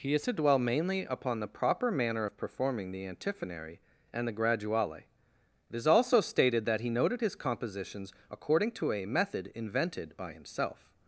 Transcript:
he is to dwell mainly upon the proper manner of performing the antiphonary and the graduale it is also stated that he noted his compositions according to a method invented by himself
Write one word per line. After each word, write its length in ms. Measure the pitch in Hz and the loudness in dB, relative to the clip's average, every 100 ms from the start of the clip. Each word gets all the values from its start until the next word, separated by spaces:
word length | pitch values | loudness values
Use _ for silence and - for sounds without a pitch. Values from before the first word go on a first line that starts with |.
he 140 | 139 | 2
is 80 | 147 | 0
to 80 | 247 | 0
dwell 260 | 196 147 135 | 2 4 4
mainly 440 | 120 127 180 190 | 4 2 0 -2
upon 380 | 185 127 131 113 | -4 -4 -4 -4
the 80 | 104 | -4
proper 440 | - 127 - 247 | 0 0 2 0
manner 340 | 160 117 113 | 0 0 0
of 140 | 104 - | -4 -4
performing 540 | 107 - 135 120 92 | -8 -2 -2 -2 -6
the 160 | 95 95 | -6 -8
antiphonary 760 | 90 196 202 92 85 80 85 _ _ _ | -6 -6 -6 -8 -8 -10 -14 _ _ _
and 140 | 117 120 | -4 -4
the 40 | |
graduale 640 | 107 113 113 104 110 92 | 0 0 0 0 0 0
it 120 | 78 - _ _ _ _ _ _ | -4 -18 _ _ _ _ _ _
is 160 | 117 147 | -2 4
also 340 | 185 254 240 | 6 6 4
stated 440 | - - 127 117 | 4 4 4 4
that 160 | 110 110 | 2 0
he 100 | 120 | 0
noted 300 | 117 160 240 | 2 2 2
his 120 | 220 | -2
compositions 800 | - 139 117 117 98 92 104 98 - _ | -2 -4 -2 -4 -6 -8 -8 -10 -14 _
according 440 | - - 160 220 | -12 0 2 2
to 180 | - 147 | -2 -2
a 160 | 104 95 | -2 -2
method 440 | 139 196 98 90 | -2 0 -4 -6
invented 600 | 113 110 117 170 98 80 | -8 -4 -2 -2 -4 -10
by 180 | - 90 | -10 -10
himself 600 | 80 73 - 127 - _ _ | -10 -10 -4 -4 -4 _ _